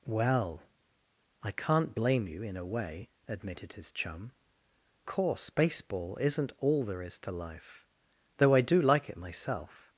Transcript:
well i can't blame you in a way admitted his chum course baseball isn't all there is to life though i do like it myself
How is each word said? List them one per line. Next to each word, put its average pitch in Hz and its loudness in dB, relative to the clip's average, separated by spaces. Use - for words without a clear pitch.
well 110 2
i 104 -4
can't 156 0
blame 117 2
you 82 -8
in 104 -6
a 90 -6
way 92 -6
admitted 95 -10
his - -14
chum 87 -8
course - -2
baseball 98 -2
isn't 143 0
all 143 2
there 92 -6
is 90 -10
to 98 -8
life 82 -10
though 139 8
i 131 8
do 165 4
like 143 4
it - -12
myself - -8